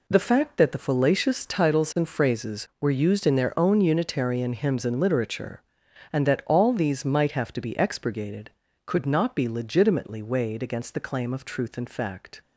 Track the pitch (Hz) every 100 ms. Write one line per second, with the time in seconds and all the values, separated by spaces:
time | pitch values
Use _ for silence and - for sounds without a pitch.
0 | _ 190 - 240 302 - 156 - - 127
1 | 131 190 - 254 - - 165 156 156 -
2 | 165 - 139 117 117 104 - _ 147 135
3 | 160 202 156 135 127 - 180 208 180 -
4 | 165 - 123 123 123 117 143 127 123 120
5 | 190 147 110 - 107 - _ _ _ -
6 | - 151 139 139 - 160 226 233 151 139
7 | 139 147 147 139 120 - 117 - 196 -
8 | 120 107 104 104 107 _ _ _ - 175
9 | 139 147 247 - 120 117 113 165 208 170
10 | - 110 107 127 113 110 123 120 143 -
11 | - 131 120 131 - - 120 - 120 -
12 | 107 95 - - _